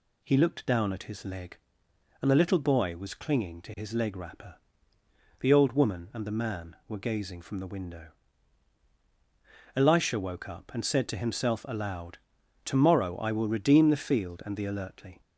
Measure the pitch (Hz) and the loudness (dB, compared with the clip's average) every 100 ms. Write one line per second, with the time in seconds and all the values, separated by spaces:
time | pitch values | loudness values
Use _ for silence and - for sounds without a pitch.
0 | _ _ - 135 165 - - 120 104 95 | _ _ 0 4 4 0 0 2 2 -2
1 | - 104 101 95 87 - _ _ _ _ | -8 -10 -8 -8 -10 -16 _ _ _ _
2 | _ _ 135 139 175 170 143 131 92 85 | _ _ 4 4 4 2 4 2 2 -2
3 | 95 - - 139 90 85 - 101 104 117 | -10 -10 -2 0 0 -8 -12 -10 -6 -2
4 | 110 92 85 - 90 - _ _ _ _ | -2 -4 -10 -12 -18 -18 _ _ _ _
5 | _ _ _ _ 131 143 135 127 120 87 | _ _ _ _ 4 6 6 4 2 0
6 | 87 117 107 110 117 92 82 - _ 107 | -10 -8 -4 -2 -2 -4 -10 -18 _ -6
7 | 120 107 95 87 - 98 92 98 90 82 | -4 -4 -4 -10 -8 -8 -6 -8 -8 -12
8 | 80 _ _ _ _ _ _ _ _ _ | -16 _ _ _ _ _ _ _ _ _
9 | _ _ _ _ _ - - - 139 165 | _ _ _ _ _ -20 -8 2 4 4
10 | 160 113 92 90 - 90 - 120 - 139 | 2 -4 -4 -8 -10 -12 -8 -6 -2 -2
11 | 123 98 117 - 123 110 - 113 104 90 | -2 -4 -4 -2 -2 -2 -4 -6 -6 -6
12 | 85 - _ _ _ _ - 135 151 156 | -10 -16 _ _ _ _ -2 4 4 4
13 | 92 87 110 110 110 110 95 147 156 143 | 2 -2 -2 -2 -2 0 6 8 8 4
14 | - 123 90 87 104 101 101 101 92 - | 0 -2 -2 -8 -8 -4 -4 -4 -6 -10
15 | 95 90 _ | -20 -20 _